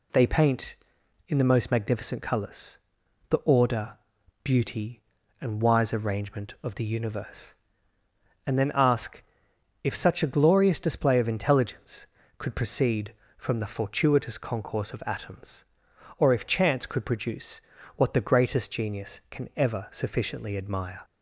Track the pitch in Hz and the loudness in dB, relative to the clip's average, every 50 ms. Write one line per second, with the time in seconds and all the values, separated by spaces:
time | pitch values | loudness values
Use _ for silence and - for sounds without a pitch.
0 | _ _ - 131 127 113 - - 156 143 131 - - - - _ _ _ _ _ | _ _ 4 4 4 4 4 4 4 4 2 0 -6 -12 -14 _ _ _ _ _
1 | _ _ _ _ _ _ 160 139 131 127 127 123 - - 131 117 104 - 123 110 | _ _ _ _ _ _ 0 2 4 4 4 4 4 2 0 0 2 0 -2 -2
2 | - - 131 113 - - 131 110 101 - - - - - - _ _ _ _ _ | 0 -6 -6 -6 -4 -4 -2 -2 -4 -6 -10 -12 -12 -12 -16 _ _ _ _ _
3 | _ _ _ _ _ _ - - _ - 139 123 123 117 123 110 104 107 - _ | _ _ _ _ _ _ -2 0 _ 4 6 6 6 4 2 -4 -4 -8 -14 _
4 | _ _ _ _ _ _ _ _ _ 135 131 123 117 - - 110 107 113 120 _ | _ _ _ _ _ _ _ _ _ 2 2 2 2 2 -4 -6 -8 -8 -10 _
5 | _ _ _ _ _ _ _ _ 160 120 104 107 113 117 117 113 113 107 - 107 | _ _ _ _ _ _ _ _ -8 -6 -2 2 4 4 4 4 4 2 -2 -2
6 | 107 107 98 104 104 101 - 104 101 - - _ - 123 98 - 113 107 110 113 | -2 -2 -2 -2 -4 -6 -8 -10 -10 -10 -14 _ -8 -8 -6 -4 -4 -4 -2 -4
7 | 113 110 104 104 - - - - - - _ _ _ _ _ _ _ _ _ _ | -4 -4 -6 -6 -10 -10 -14 -16 -18 -18 _ _ _ _ _ _ _ _ _ _
8 | _ _ _ _ _ _ _ _ _ 143 131 131 135 143 - 135 135 127 120 113 | _ _ _ _ _ _ _ _ _ -2 0 0 0 0 2 4 4 4 4 2
9 | - - - - _ _ _ _ _ _ _ _ _ _ _ _ - 135 - - | -2 -8 -10 -18 _ _ _ _ _ _ _ _ _ _ _ _ -6 -4 -2 2
10 | - 180 - - - 135 - 147 143 160 185 196 196 196 170 - - 165 - - | 2 2 2 2 -2 0 2 4 6 6 6 6 4 4 2 2 -2 -2 -2 0
11 | - 139 131 123 113 113 110 107 - - 143 135 123 - - - _ - - - | 2 2 4 4 2 0 -2 -2 2 4 4 4 4 0 -4 -16 _ -12 -12 -12
12 | - _ _ _ _ _ _ _ - 131 - - 120 - - - 139 120 113 107 | -12 _ _ _ _ _ _ _ -8 -6 -4 -2 -4 -2 0 0 0 0 0 -2
13 | 104 - - _ _ _ _ _ - - 120 113 107 - - - 110 98 - - | -6 -8 -14 _ _ _ _ _ -4 -2 -2 -2 -2 -6 -4 -6 -6 -4 -2 0
14 | - 151 143 143 - - 110 - - - 120 113 101 - - 107 104 - - 107 | 2 4 4 4 2 0 -10 -10 -6 -6 -6 -6 -4 -4 -4 -4 -4 -4 -8 -8
15 | - 113 101 - - - 95 - - - - - _ _ _ _ _ _ _ _ | -6 -6 -6 -6 -8 -14 -16 -16 -16 -16 -16 -16 _ _ _ _ _ _ _ _
16 | - - - _ 156 135 127 113 - - - - 185 165 131 - - - - 127 | -20 -20 -2 _ 4 4 4 2 0 -2 0 2 2 2 2 0 -4 -4 -4 -6
17 | - - 120 107 - 117 113 - - - - - _ _ _ - - - - - | -2 -2 -4 -2 -2 -6 -6 -6 -8 -8 -10 -10 _ _ _ -20 -20 -20 0 0
18 | 139 - - 127 104 - 131 123 127 - - 123 - - - - 113 107 104 101 | 0 2 2 0 2 4 4 4 4 4 0 -2 -2 -2 -6 -6 -6 -4 -6 -8
19 | 98 - - - _ _ - - 127 - _ - 143 120 113 95 - - - - | -8 -10 -10 -12 _ _ -12 -12 -12 -10 _ -2 -2 0 0 -6 -8 -8 -6 -4
20 | - 110 - 120 107 - - - 113 107 101 98 98 101 98 95 92 90 92 - | -4 -2 -2 -2 -2 -2 -6 -8 -8 -6 -6 -6 -4 -4 -4 -4 -4 -6 -10 -14
21 | - _ _ _ | -18 _ _ _